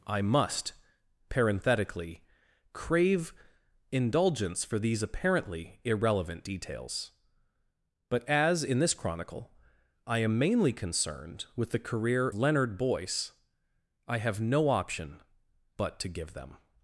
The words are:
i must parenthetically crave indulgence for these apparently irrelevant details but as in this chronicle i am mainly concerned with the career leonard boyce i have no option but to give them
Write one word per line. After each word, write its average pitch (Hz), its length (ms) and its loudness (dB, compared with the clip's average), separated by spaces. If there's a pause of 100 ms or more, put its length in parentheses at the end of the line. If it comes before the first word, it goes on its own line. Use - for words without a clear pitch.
i 101 160 0
must 110 520 0 (560)
parenthetically 101 920 0 (500)
crave 170 600 2 (580)
indulgence 127 720 2
for 110 160 -2
these 110 240 0
apparently 101 800 -2
irrelevant 101 600 0
details 69 680 -8 (960)
but 120 180 -2
as 151 360 2
in 127 160 2
this 165 140 4
chronicle - 580 -6 (560)
i 117 120 0
am 113 200 4
mainly 175 340 4
concerned 80 720 -6 (100)
with 117 160 -2
the 117 80 0
career 123 560 0
leonard 131 420 2
boyce 95 560 -2 (760)
i 120 120 -2
have 107 220 -2
no 139 280 2
option 87 540 -2 (540)
but 98 240 -2
to 95 80 -6
give 85 240 -8
them 69 240 -14 (260)